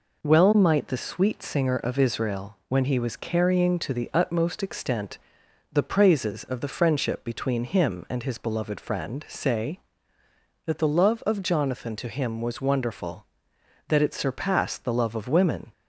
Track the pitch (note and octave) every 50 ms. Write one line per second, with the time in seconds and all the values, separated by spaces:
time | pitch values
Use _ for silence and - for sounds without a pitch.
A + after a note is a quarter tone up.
0 | _ _ _ _ - D3 D#3 D#3+ F3+ G3+ G#3+ G#3+ F#3+ E3+ D#3 C#3+ - - B2 A#2+
1 | - - - - F#3 G#3+ - _ - - - D3 C3 C3 B2+ - - B2 A#2+ C3+
2 | C3+ B2 - - A2+ G#2+ G2 F#2+ F#2+ G#2 - _ _ _ C3+ C3+ B2+ C#3 C#3 B2
3 | A#2+ A#2 - - - - - E3+ F3 F3+ F3+ F3+ F3+ F3+ F3+ E3+ - - B2 A#2+
4 | A#2+ - - E3 F3+ - E3+ E3+ E3 E3+ - - G3+ F#3+ - - - - B2 A2+
5 | G#2 - - - _ _ _ _ _ _ _ _ _ _ - D3 C3 - - F#3+
6 | G#3 G3 E3 C#3 - G#2+ G2 A2 - - B2+ A#2+ C#3 C3+ - - F3 E3 D#3 C#3
7 | - - - - _ A#2 A#2 - - C3+ B2 A#2 A#2+ B2 - F#3+ D#3+ A#2 F2 F2+
8 | - _ - B2 A#2 C3 A#2 - - A#2 A2 A2 G#2+ G#2+ G#2 - - - A2 F#2
9 | D#2+ - A#2 D3 - - - - - C#3 A#2+ A2 A2 C3+ F#3 - _ _ _ _
10 | _ _ _ _ _ _ _ _ _ _ _ _ _ - D#3 - D#3+ D3 D3 E3
11 | F#3 G#3 A#3 A3+ - - A3 G3+ F3+ - F3+ D3+ D3 C3+ B2 - - A#2 A2+ -
12 | - A2+ - C#3 C3+ A#2 A2+ A2+ A#2 A#2+ A#2 - C3+ C3+ C#3 C#3 A#2+ A#2+ - -
13 | F#2+ E2+ F2 G2+ _ _ _ _ _ _ _ _ _ _ _ _ _ _ D#3 D3
14 | D3 D3 - - - C3+ B2 - - G3 F#3+ C#3 F2+ - - - _ B2 A#2 A#2+
15 | A#2 A2 A2 A2+ G#2 B2 C#3 F3 F#3+ E3 G#2+ E2+ - - _ _ _